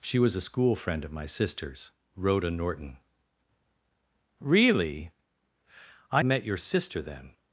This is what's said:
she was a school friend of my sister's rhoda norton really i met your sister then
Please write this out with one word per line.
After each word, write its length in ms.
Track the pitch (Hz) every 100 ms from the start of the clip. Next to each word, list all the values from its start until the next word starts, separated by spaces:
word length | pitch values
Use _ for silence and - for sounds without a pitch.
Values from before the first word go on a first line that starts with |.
she 160 | - 127
was 180 | 120
a 60 | 92
school 380 | - - 123 104
friend 260 | - 76
of 80 | 76
my 140 | 76
sister's 640 | 76 - 101 - 73 69 - _ _
rhoda 340 | - 95 98 87
norton 500 | 85 87 73 73 64 _ _ _ _ _ _ _ _ _ _ _ _ _ _
really 720 | 135 185 247 131 82 73 82 _ _ _ _ _ _ - - - _
i 140 | 139
met 200 | 127 131
your 120 | 107 95
sister 460 | - 185 - 85
then 320 | 76 67 67 _ _